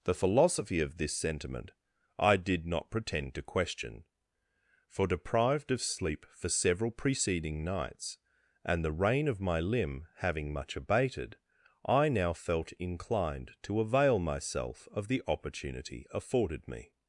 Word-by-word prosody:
The 90 - +2
philosophy 95 - +4
of 75 -4 -2
this - - -1
sentiment 70 -6 -4 0.5
I 105 -1 +7
did 90 -2 -1
not 85 -1 -3
pretend 85 - -3
to - - -5
question; - - -3 0.8
for 95 0 0
deprived 125 - +2
of 125 - +1
sleep 75 -1 -2
for - - -6
several 115 +6 +3
preceding 90 - 0
nights, 95 +2 -4 0.5
and 85 -2 0
the 80 - 0
rain 125 - +3
of 120 -8 0
my 85 -4 0
limb 85 - -1
having 80 -5 -2
much 70 -2 -6
abated, 130 0 0 0.5
I 150 +2 +5
now 90 - +2
felt 80 -1 -2
inclined 85 -6 -3
to 105 +2 -1
avail 130 +2 +5
myself 70 -6 -4
of 105 -1 -5
the 130 0 +1
opportunity 65 -3 -5
afforded - - -1
me. - - -12
90 Hz, 140 wpm, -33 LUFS, 80-115 Hz, 0.8 s, I